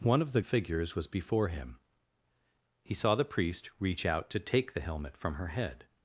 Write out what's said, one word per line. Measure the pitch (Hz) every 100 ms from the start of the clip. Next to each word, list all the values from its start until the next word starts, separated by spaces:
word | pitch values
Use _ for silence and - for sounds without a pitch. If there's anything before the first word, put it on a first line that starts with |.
One | 113 135
of | 156
the | 123
figures | - 123 90 82 82
was | - 85
before | 98 - 110 98
him. | 78 64 60 _ _ _ _ _ _ _ _ _ _
He | -
saw | - 110
the | 113
priest | 139 - 85 87 - _
reach | 95 87
out | 90 80 -
to | -
take | - 127 131
the | -
helmet | 82 78 73 -
from | 85
her | 76 87
head. | 98 95 65 - _